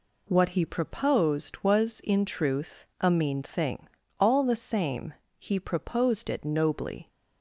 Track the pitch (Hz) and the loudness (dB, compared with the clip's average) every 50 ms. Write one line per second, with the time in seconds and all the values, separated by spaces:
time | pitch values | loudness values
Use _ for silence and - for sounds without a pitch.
0 | _ _ _ _ _ - 185 180 180 175 - 185 165 - - - 156 - - - | _ _ _ _ _ 0 2 2 2 4 2 -2 -2 0 -2 -4 -4 -4 -6 -2
1 | - 285 294 226 170 156 147 147 - - - - - 196 202 214 226 226 - - | 0 2 4 4 4 2 0 -2 -4 -8 -10 -2 2 2 4 4 2 0 -4 -8
2 | - - 196 202 202 - - - 160 139 135 139 156 - - - - _ _ _ | -2 0 0 0 0 -2 -2 -2 0 0 0 -2 -4 -8 -14 -20 -20 _ _ _
3 | - 180 175 170 156 143 139 139 139 - - 175 160 135 98 - - - _ _ | 2 2 2 2 2 0 -2 -4 -6 -6 -4 -2 -2 -2 -2 -6 -12 -20 _ _
4 | _ _ _ _ 196 220 254 285 277 247 233 - - - - 208 175 143 127 - | _ _ _ _ 2 4 4 4 2 2 0 -2 -2 -4 -2 -2 0 0 -2 -4
5 | - 156 - _ _ _ _ _ - - 202 190 - - - 156 - - - 233 | -6 -10 -12 _ _ _ _ _ -6 -4 -4 -4 -2 -2 -4 -4 -4 -4 -2 0
6 | 247 254 233 - - - - - - 147 151 156 160 156 151 - 135 - - - | 2 2 0 -2 -4 -6 -8 -6 -4 -2 0 2 2 0 0 -2 -6 -8 -8 -10
7 | 165 _ _ _ _ _ _ _ | -14 _ _ _ _ _ _ _